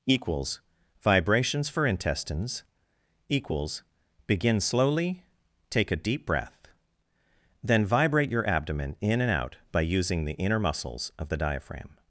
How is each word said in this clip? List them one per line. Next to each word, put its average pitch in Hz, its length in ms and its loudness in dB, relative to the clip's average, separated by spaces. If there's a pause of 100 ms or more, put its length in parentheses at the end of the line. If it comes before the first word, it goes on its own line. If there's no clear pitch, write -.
Equals 85 540 0 (420)
VIBRATIONS 110 640 4
FOR 156 160 -2
INTESTINES: 90 760 -2 (680)
equals 78 540 -2 (420)
Begin 110 340 2
slowly, 151 640 0 (460)
take 110 220 0
a 92 40 2
deep 110 300 -4
breath, - 440 -4 (920)
then 110 220 4
vibrate 143 460 2
your 113 160 0
abdomen 76 520 -2
in 113 220 2
and 123 80 0
out 67 280 -2 (140)
by 85 100 2
using 87 440 0
the 76 80 -4
inner 101 260 0
muscles 73 600 -4
of 76 100 -6
the 80 80 -2
diaphragm. 73 600 -6 (120)